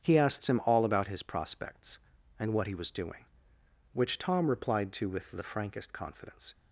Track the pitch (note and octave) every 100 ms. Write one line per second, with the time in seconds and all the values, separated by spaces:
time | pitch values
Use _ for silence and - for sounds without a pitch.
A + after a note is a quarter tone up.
0 | - D#3 C#3 - - B2 - A#2 A2+ G2+
1 | G2 F#2+ - F2+ D2+ - - - - -
2 | _ - _ - A2 G#2+ G2+ F#2 E2+ -
3 | E2+ - - _ _ _ _ _ _ B2
4 | B2 - - F3+ D#3+ A#2+ - G#2+ G2 -
5 | G2+ F#2 - F#2+ - G#2+ G#2 G#2 - -
6 | - - - - - - _